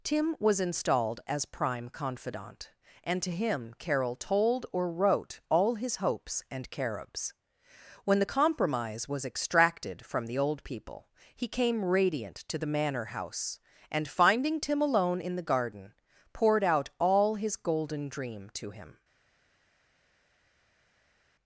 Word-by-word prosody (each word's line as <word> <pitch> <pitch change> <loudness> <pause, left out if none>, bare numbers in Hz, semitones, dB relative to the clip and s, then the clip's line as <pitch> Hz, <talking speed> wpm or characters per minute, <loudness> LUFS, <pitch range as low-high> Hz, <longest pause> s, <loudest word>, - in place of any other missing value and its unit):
Tim 305 +2 +1
was 210 -2 +4
installed 130 -10 +1
as 145 -1 -1
prime 120 -1 -3
confidant, 130 -2 -8 0.3
and 180 +1 -1
to 180 - -1
him 170 - -2
Carol 135 -6 0
told 220 - +1
or 180 -1 -1
wrote 190 +3 +1
all 195 +9 +4
his 240 +2 -2
hopes - - -2
and - - -8
carobs. - - -4 0.7
When 200 0 +4
the 200 - +4
compromise 145 - +1
was 140 -1 -3
extracted 165 - +3
from 115 - -3
the 120 +3 -5
old 140 +1 0
people, - - -11 0.3
he 245 - -4
came 235 -3 +1
radiant 180 - +1
to - - -2
the 155 - -4
manor 150 -5 -1
house, - - -5 0.3
and 155 0 -1
finding 245 - +5
Tim 290 0 0
alone 195 -11 +3
in 180 0 -4
the 180 - -3
garden, 115 - -2 0.4
poured 215 -2 +4
out 155 -6 +3
all 200 +4 +5
his 215 0 -2
golden 155 -3 -2
dream 115 -7 -8
to 105 - -7
him. 105 0 -17
170 Hz, 135 wpm, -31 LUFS, 130-210 Hz, 0.7 s, finding